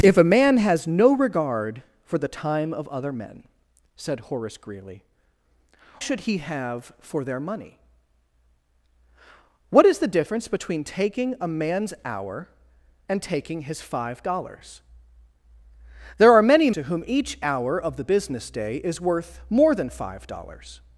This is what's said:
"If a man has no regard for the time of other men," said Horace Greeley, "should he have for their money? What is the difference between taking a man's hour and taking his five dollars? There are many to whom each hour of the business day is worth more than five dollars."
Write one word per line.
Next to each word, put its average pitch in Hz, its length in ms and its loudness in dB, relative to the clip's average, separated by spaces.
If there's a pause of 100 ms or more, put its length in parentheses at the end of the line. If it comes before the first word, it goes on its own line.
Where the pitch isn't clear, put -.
"If 196 140 8
a 175 60 8
man 254 340 6
has 190 300 2
no 196 260 6
regard 139 720 -2 (200)
for - 140 -4
the 143 100 -2
time 156 460 -4
of 151 140 -10
other 139 240 -8
men," 113 320 -12 (520)
said 139 260 -8
Horace 113 360 -8
Greeley, 95 460 -16 (960)
"should - 220 -6
he 202 180 -4
have 131 600 -8
for 143 260 -6
their 131 160 -6
money? 170 380 -10 (1900)
What 302 160 8
is 392 140 6
the 214 160 -2
difference 208 340 -2
between 170 340 -4
taking 233 600 -4
a 175 40 -4
man's 165 460 -4 (140)
hour 101 420 -10 (580)
and 196 140 -4
taking 160 420 -6
his 151 200 -10
five 120 400 -8
dollars? - 580 -8 (1400)
There 233 160 10
are 214 100 10
many 285 280 6
to 156 140 -4
whom 165 220 -4
each 269 360 -2
hour 139 360 -2
of 160 180 -4
the 139 80 -8
business 180 440 -2
day 113 280 -6
is 170 220 -6
worth 175 420 -4 (100)
more 285 240 6
than 143 160 -4
five 92 360 -10
dollars." - 540 -16 (180)